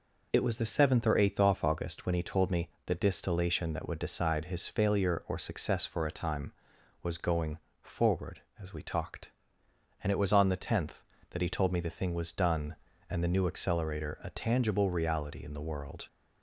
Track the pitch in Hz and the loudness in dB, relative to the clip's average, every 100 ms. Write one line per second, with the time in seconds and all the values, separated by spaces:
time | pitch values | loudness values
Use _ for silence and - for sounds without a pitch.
0 | _ _ _ 123 117 107 117 - 139 127 | _ _ _ 0 2 0 2 4 4 4
1 | 113 104 101 - 98 92 78 78 85 - | 4 4 4 6 4 4 0 0 -2 -4
2 | - 90 - 98 92 87 85 _ - 87 | 0 0 0 0 2 2 -2 _ -4 0
3 | 101 - - 85 87 - 85 76 - 80 | 2 2 0 0 0 0 -2 -4 -6 -4
4 | - - 82 78 82 90 - - 107 104 | 0 2 2 0 -2 -2 -2 0 2 2
5 | 92 85 - 85 - - - 95 - 87 | 0 -2 -4 -4 -2 -2 0 0 -2 -2
6 | 80 - 82 73 73 _ _ _ _ _ | -4 -2 -4 -4 -6 _ _ _ _ _
7 | 87 82 - 85 80 76 _ _ - - | -4 -2 0 0 0 -6 _ _ -20 0
8 | 117 87 - - _ - 92 82 - 82 | 0 0 -6 -14 _ -16 -10 -10 -4 -4
9 | 82 - - _ _ _ _ _ _ _ | -4 -12 -20 _ _ _ _ _ _ _
10 | 95 101 98 101 95 92 - 107 76 - | -2 0 4 4 4 0 0 0 0 -8
11 | _ _ _ - 87 - 95 90 85 - | _ _ _ -4 -2 0 0 0 -4 -4
12 | 92 85 85 - 90 80 76 - _ _ | -4 -2 -4 0 0 0 -4 -10 _ _
13 | _ 87 85 92 90 - - 85 80 76 | _ -2 0 2 0 0 0 0 0 -4
14 | 76 - 90 - 110 123 113 98 98 87 | -6 -8 -10 -6 -2 0 0 0 0 0
15 | 82 80 73 71 71 73 78 73 69 - | 0 0 -2 -8 -8 -6 -6 -6 -6 -10
16 | - _ _ _ | -14 _ _ _